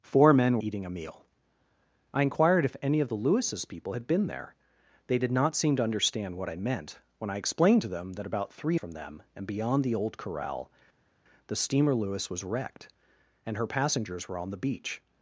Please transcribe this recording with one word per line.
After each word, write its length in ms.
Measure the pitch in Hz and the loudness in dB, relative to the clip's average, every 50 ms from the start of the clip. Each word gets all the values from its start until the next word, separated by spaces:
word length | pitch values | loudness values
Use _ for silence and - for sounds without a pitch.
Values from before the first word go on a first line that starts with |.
Four 320 | _ - - 139 143 156 143 | _ 2 6 8 10 10 10
men 240 | 131 123 123 123 113 | 8 6 4 2 2
eating 260 | 110 107 98 101 95 | 0 -2 -4 -4 -6
a 40 | 90 | -6
meal. 340 | 90 87 80 76 - - _ _ _ _ _ _ _ _ _ _ _ _ _ _ _ _ _ _ - | -6 -6 -8 -8 -12 -16 _ _ _ _ _ _ _ _ _ _ _ _ _ _ _ _ _ _ 0
I 80 | 139 | 0
inquired 440 | 143 139 - - 156 170 185 180 147 | 0 2 2 4 4 6 6 4 4
if 100 | 127 - - | 2 -2 -2
any 180 | - 139 147 156 | -2 0 2 2
of 80 | 143 | 0
the 80 | 120 113 | 0 -2
Lewis's 500 | 104 107 139 190 254 - - 110 92 - | 0 2 2 2 2 0 -2 -6 -8 -8
people 280 | _ 92 82 _ 98 117 | _ -10 -10 _ -6 -6
had 140 | 120 120 | -6 -2
been 200 | - 165 196 208 | 0 0 0 2
there; 280 | - 67 65 65 - _ _ _ _ _ _ _ _ _ _ _ | -2 -4 -6 -10 -12 _ _ _ _ _ _ _ _ _ _ _
they 120 | - 123 123 | 0 0 2
did 120 | 123 117 | 2 2
not 240 | 127 127 135 160 156 | 4 4 4 2 2
seem 200 | - - 151 139 | 2 2 2 2
to 80 | 123 120 | 2 2
understand 520 | 113 110 104 - - - 113 104 95 87 | 0 0 0 0 0 -2 -2 -4 -4 -4
what 140 | 90 95 95 | -6 -6 -6
I 60 | 82 | -6
meant 440 | 87 98 123 131 95 73 - - - _ _ _ _ | -4 -2 -2 -2 -4 -6 -10 -18 -20 _ _ _ _
when 100 | 113 101 | -6 -6
I 80 | 98 | -6
explained 440 | 104 - - - - 165 196 233 233 | -4 -6 -6 0 4 4 6 6 4
to 60 | 131 | 2
them 260 | 101 90 85 87 95 90 | 0 -6 -6 -8 -8 -8
that 120 | 95 101 | -8 -6
about 280 | 98 92 101 101 - - | -4 -4 -4 -4 -6 -8
three 260 | - - 156 170 | -6 -4 -2 -2
from 180 | 165 - 85 80 | -2 -2 -6 -10
them, 280 | 78 76 73 76 78 - _ _ | -10 -10 -12 -14 -16 -18 _ _
and 100 | - 98 | -10 -8
beyond 380 | 92 101 104 110 120 131 143 135 | -6 -4 -4 0 0 2 2 2
the 120 | 127 113 | 0 -2
old 220 | 101 104 110 - | -2 -2 -4 -6
corral, 540 | - - 104 85 73 69 69 67 65 67 _ _ _ _ _ _ _ _ _ _ _ _ _ _ _ _ | -8 -10 -8 -6 -6 -6 -6 -8 -8 -10 _ _ _ _ _ _ _ _ _ _ _ _ _ _ _ _
the 100 | - 110 | -8 -6
steamer 380 | - - - 135 139 147 147 135 | -6 -4 0 2 2 2 2 2
Lewis 360 | 117 107 98 98 98 - - | 0 -2 -2 -4 -6 -6 -6
was 140 | 92 90 101 | -6 -6 -4
wrecked, 480 | 92 107 127 131 - _ - - - _ _ _ _ _ _ _ _ _ _ _ | -4 -4 -6 -6 -8 _ -16 -20 -20 _ _ _ _ _ _ _ _ _ _ _
and 100 | 113 107 | -8 -4
her 120 | 101 117 | -4 -4
passengers 600 | 110 - 139 139 151 - 131 107 95 90 87 - | -2 0 0 0 2 0 -2 -4 -4 -8 -10 -8
were 100 | - 92 | -8 -8
on 120 | 87 87 95 | -8 -6 -6
the 80 | 98 | -6
beach. 440 | 92 110 139 113 - - - - - _ _ _ _ | -4 -4 -4 -4 -4 -8 -10 -12 -12 _ _ _ _